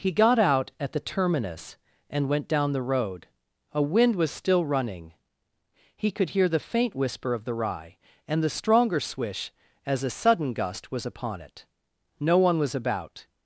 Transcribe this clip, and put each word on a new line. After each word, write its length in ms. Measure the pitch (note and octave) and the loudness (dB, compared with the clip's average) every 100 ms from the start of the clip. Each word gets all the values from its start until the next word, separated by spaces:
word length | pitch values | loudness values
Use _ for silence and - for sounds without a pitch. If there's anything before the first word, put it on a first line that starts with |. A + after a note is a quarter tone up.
He 100 | F#3+ | 0
got 280 | E3 A3 A#3 | 4 4 6
out 320 | F3 C3+ C3 _ | 4 2 0 _
at 140 | C#3 | -4
the 60 | D3+ | -4
terminus 760 | - - F3+ D#3+ G2 E2 - - _ _ _ | -4 -2 2 2 -2 -6 -14 -20 _ _ _
and 180 | C#3+ C3+ | -4 0
went 200 | D3 - | -2 0
down 240 | D3+ C#3+ | 0 0
the 100 | C#3 | -2
road. 460 | B2 C3 G#2+ F#2 - _ _ _ _ | 0 0 0 -6 -14 _ _ _ _
A 120 | D3+ | 0
wind 320 | C#3+ F#3+ A#3+ | 2 4 2
was 160 | G3 D#3+ | 2 -2
still 340 | - - F#3 | -2 2 2
running. 480 | D3+ C#3 A#2+ F2+ E2 _ _ _ _ _ _ _ _ | 2 0 -2 -6 -14 _ _ _ _ _ _ _ _
He 140 | _ G#3 | _ -4
could 220 | - F3 | -2 -2
hear 180 | G3 F#3 | 2 2
the 180 | D#3 - | 0 -2
faint 280 | A#3 A#3+ | -2 -2
whisper 400 | C3+ C3+ - C3 | -2 -4 -2 -4
of 100 | A#2 | -4
the 80 | A#2 | -4
rye, 440 | A#2 A2 F2 E2 _ _ _ - | -2 -2 -4 -10 _ _ _ -4
and 160 | D#3 | 0
the 60 | D#3 | 0
stronger 500 | - - A3+ A#3+ E3 | -2 2 4 4 0
swish 520 | - - A2+ G2 - _ _ _ | -4 -4 -6 -6 -12 _ _ _
as 180 | - C3+ | -4 -2
a 60 | C3 | -2
sudden 440 | - A3+ G3 C#3+ | 2 2 4 0
gust 380 | A#2 F#2 G2 - | -2 -4 -6 -8
was 140 | B2+ | -6
upon 340 | A#2+ - A#2+ F#2 | -6 -6 -8 -8
it. 260 | D2 - - _ _ _ _ _ | -12 -20 -20 _ _ _ _ _
No 200 | D3 F3+ | 2 4
one 180 | F#3 E3 | 4 2
was 160 | C#3+ | 0
about. 540 | C3+ A#2+ G2+ E2 - - _ | -2 -2 -4 -6 -16 -20 _